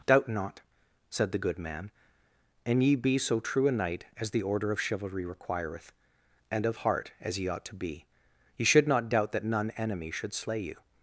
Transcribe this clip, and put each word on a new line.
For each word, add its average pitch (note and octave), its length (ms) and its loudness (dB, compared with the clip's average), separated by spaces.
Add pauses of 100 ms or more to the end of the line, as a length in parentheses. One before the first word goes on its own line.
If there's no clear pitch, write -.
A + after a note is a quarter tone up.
Doubt C3+ 220 8
not, G2+ 340 -4 (480)
said G2+ 220 0
the G#2 60 -2
good F#2 220 -2
man, E2 320 -10 (720)
an A#2+ 160 4
ye C#3 140 6
be C3 220 2
so B2 220 0
true C3+ 280 2
a C#3 40 4
knight F#2 340 -2 (120)
as G#2+ 140 -4
the A#2 100 0
order G2+ 300 -2
of G#2 100 -2
chivalry F#2+ 440 -4
requireth, F2 680 -6 (580)
and A2 160 0
of A2+ 120 0
heart - 360 0 (100)
as G2 180 -4
ye F#2 80 -2
ought F2+ 180 -4
to - 100 -12
be, F2+ 300 -6 (520)
ye A#2 80 -2
should D3 220 8
not A#2+ 220 2
doubt A2 240 2
that G#2+ 120 -2
none A2 260 0
enemy F#2+ 400 -4
should - 220 -6
slay A2 260 -4
you. E2 160 -6 (280)